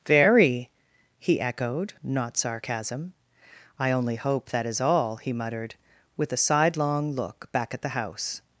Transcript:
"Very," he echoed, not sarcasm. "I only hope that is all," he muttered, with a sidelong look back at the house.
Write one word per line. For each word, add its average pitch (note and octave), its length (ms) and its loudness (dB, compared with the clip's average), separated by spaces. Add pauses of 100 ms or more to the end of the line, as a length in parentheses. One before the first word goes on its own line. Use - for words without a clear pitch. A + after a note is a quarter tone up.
"Very," D3 680 6 (480)
he - 200 2
echoed, B2+ 600 -4
not C3 340 -4
sarcasm. A#2+ 760 -6 (640)
"I C3 140 2
only B2 240 0
hope C3+ 340 -2
that A#2 160 -2
is A2+ 160 -4
all," B2+ 360 2
he C3 140 -6
muttered, A2+ 440 -6 (420)
with D3+ 160 -2
a B2 40 -4
sidelong D3+ 760 2
look A#2+ 400 -6
back B2 240 -2
at - 80 -10
the C3 100 -6
house. - 480 -6 (180)